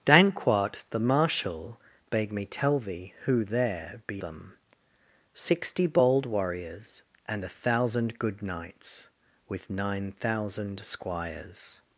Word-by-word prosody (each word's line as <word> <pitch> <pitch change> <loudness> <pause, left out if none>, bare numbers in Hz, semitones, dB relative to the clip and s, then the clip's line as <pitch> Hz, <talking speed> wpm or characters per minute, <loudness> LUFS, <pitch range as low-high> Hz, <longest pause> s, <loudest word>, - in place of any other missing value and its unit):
"Dankwart, 145 - +7
the 115 - -2
marshal, 120 - +1 0.3
bade 110 -2 0
me 100 -1 -3
tell 140 +6 +2
thee 95 -5 -9
who 120 -4 +3
there 110 -3 -2
be 100 -2 -6
them: 80 -4 -11 0.8
sixty 175 +1 0
bold 135 -2 +5
warriors 90 -7 -4 0.2
and 105 -3 -4
a - - -6
thousand 115 +2 0
good 105 -2 -2
knights, 85 -4 -8 0.4
with - - -7
nine 100 0 -3
thousand 105 -2 -3
squires." 85 -5 -6
105 Hz, 115 wpm, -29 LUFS, 95-120 Hz, 0.8 s, Dankwart